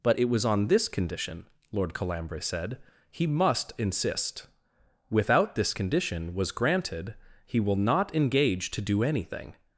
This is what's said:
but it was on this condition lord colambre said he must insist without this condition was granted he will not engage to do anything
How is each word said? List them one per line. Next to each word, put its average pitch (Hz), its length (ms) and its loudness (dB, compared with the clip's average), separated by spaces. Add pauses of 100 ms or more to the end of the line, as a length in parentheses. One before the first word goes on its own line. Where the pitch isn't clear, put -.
but 117 160 2
it 123 60 4
was 120 200 2
on 104 220 4
this 196 200 4
condition 85 580 -4 (260)
lord 92 220 -2
colambre 85 480 -4
said 92 400 -6 (280)
he - 180 -2
must 151 500 0
insist - 680 -4 (640)
without 120 460 4
this 104 180 0
condition 90 640 -2
was 92 160 0
granted 117 640 -2 (300)
he - 140 -2
will 101 180 2
not 135 380 2
engage 131 560 2
to - 100 -6
do 101 220 2
anything - 540 -4 (200)